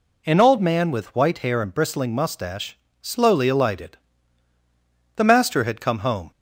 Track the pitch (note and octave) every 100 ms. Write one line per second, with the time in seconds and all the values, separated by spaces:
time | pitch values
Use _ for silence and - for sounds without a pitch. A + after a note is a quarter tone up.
0 | _ _ - E3 B3 B3+ F3 E3 F3 A#2+
1 | - A#2+ D3 F3 B2+ A#2+ G2+ A#2 D#3 C#3+
2 | B2 A#2 D#3 - F2+ G2 - - _ _
3 | - - A#3 F3 B2+ C3+ A#2+ F#2 E2 _
4 | _ _ _ _ _ _ _ _ _ _
5 | _ - A3 A#3+ A#3+ D#3 A#2+ - - A2+
6 | B2 G#2 D#2+ _